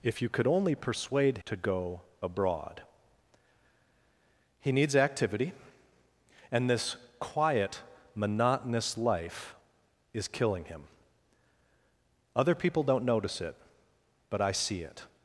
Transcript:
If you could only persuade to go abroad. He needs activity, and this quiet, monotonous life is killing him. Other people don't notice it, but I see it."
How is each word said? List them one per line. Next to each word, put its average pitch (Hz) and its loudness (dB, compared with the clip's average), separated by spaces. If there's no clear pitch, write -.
If - 0
you 117 -2
could 117 2
only 170 2
persuade 131 0
to 107 -6
go 90 -4
abroad. 87 -2
He 135 0
needs 139 4
activity, 135 2
and 123 2
this - 0
quiet, 147 0
monotonous 117 0
life 95 -2
is 104 -6
killing 98 0
him. 80 -14
Other 156 4
people 170 0
don't 131 2
notice 113 0
it, 80 -6
but 101 0
I 98 2
see 95 -4
it." - -14